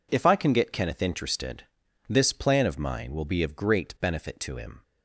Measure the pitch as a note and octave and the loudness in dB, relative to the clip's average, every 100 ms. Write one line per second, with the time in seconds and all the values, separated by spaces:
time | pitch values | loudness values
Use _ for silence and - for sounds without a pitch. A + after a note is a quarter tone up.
0 | _ C3 E3+ G3 D#3 A#2+ - - F2 - | _ 2 4 4 4 4 2 -2 -4 0
1 | F2+ E2 - - C2 - - _ _ _ | -2 -2 -6 -6 -6 -10 -18 _ _ _
2 | - A#2 C3 - - C#3 A2+ C#2 C#2+ B1 | 0 2 2 0 0 2 2 0 -6 -6
3 | A#1 D2+ D2+ F2+ D#2 D2+ G2+ G#2 - - | -6 -6 -2 0 0 0 0 0 0 -4
4 | F#2 D#2+ - - - B1 A1+ A1+ _ _ | -2 -2 -6 -10 -10 -8 -12 -16 _ _